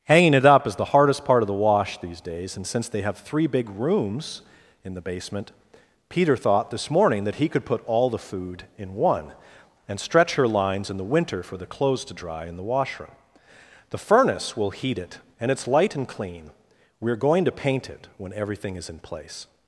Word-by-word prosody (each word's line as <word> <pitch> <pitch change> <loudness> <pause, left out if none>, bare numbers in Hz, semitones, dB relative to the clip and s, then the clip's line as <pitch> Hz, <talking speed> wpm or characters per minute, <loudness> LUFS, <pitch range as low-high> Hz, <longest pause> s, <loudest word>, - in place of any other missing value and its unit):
Hanging 160 +1 +8
it 135 0 +5
up 140 -1 +9
is 110 -4 -4
the - - -2
hardest 145 0 +4
part 125 -4 +4
of - - -4
the 100 - -3
wash 105 0 +2
these 90 -2 -12
days, 90 +2 -9
and 95 - -10
since 115 +1 -4
they 110 -3 -4
have 105 -1 -4
three 150 +11 -1
big 125 -6 -2
rooms 125 - -3 0.4
in 95 - -11
the 90 - -11
basement, 90 +3 -9 0.6
Peter 170 -6 +3
thought 100 -4 +1
this - - -6
morning 100 - +3
that 105 - -3
he 150 +4 0
could 145 -3 -2
put - - -3
all 120 +2 +2
the 110 - -4
food 90 -3 -11
in 95 -3 -13
one, - - 0 0.5
and 100 0 -8
stretch 170 - +3
her 140 -5 +3
lines 100 -2 -1
in 100 - -7
the 95 - -7
winter 160 - -1
for 90 +2 -12
the 90 - -12
clothes 135 +2 -2
to - - -13
dry 80 -2 -10
in 85 +1 -13
the 90 - -11
washroom. 130 +5 -3 0.8
The - - -8
furnace - - +3
will 100 - -2
heat 120 +5 -5
it, 90 -1 -12 0.2
and 115 - -2
it's 135 -1 -2
light 155 - +3
and 135 -4 -5
clean; 85 -9 -11 0.5
we 115 +2 -2
are 120 - -2
going 155 - +3
to - - +1
paint 135 -3 -3
it - - -18
when 95 -3 -13
everything 105 -1 -7
is 90 - -11
in 80 - -15
place." - - -13
105 Hz, 215 wpm, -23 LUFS, 95-135 Hz, 0.8 s, up